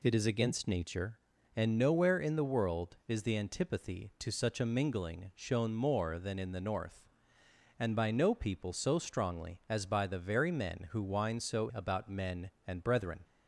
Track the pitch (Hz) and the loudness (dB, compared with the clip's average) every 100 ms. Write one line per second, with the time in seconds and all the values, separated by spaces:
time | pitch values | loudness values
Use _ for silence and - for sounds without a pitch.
0 | 127 110 107 104 120 - - 90 85 90 | 4 4 2 2 2 2 -2 -2 -2 -4
1 | 95 113 _ _ _ - 113 113 131 165 | -4 -6 _ _ _ 0 2 4 4 6
2 | 180 185 151 156 139 131 95 85 87 - | 4 4 0 0 2 2 2 2 -4 -10
3 | - 110 113 107 101 - 180 104 - 90 | -4 -2 0 0 -2 -2 -2 -2 -4 -8
4 | 107 _ - - 120 - 117 120 147 113 | -10 _ -6 -2 -2 0 0 2 0 0
5 | 85 85 92 - - 120 113 113 139 123 | -4 -8 -12 -14 -2 0 2 2 2 2
6 | 82 82 95 95 92 92 98 101 82 - | 0 -2 -4 -4 -4 -4 -2 -2 -4 -12
7 | - _ _ _ - - - - 117 110 | -20 _ _ _ -20 -20 -20 -4 0 2
8 | 110 113 185 233 107 92 92 - 127 165 | 2 4 4 2 -2 -2 -4 -2 2 2
9 | - - 95 85 85 85 - 110 92 104 | 0 0 0 -2 -8 -12 -4 -4 0 0
10 | 98 92 90 110 160 160 92 - - 113 | 0 -2 0 0 2 0 -2 -6 -6 -4
11 | 98 101 110 117 - 113 113 117 92 95 | -2 0 0 -2 -2 -2 -2 -4 -2 -2
12 | - 98 92 90 92 _ - 90 117 120 | -2 -4 -2 -4 -8 _ -8 -4 2 2
13 | 90 78 - _ | 0 -8 -14 _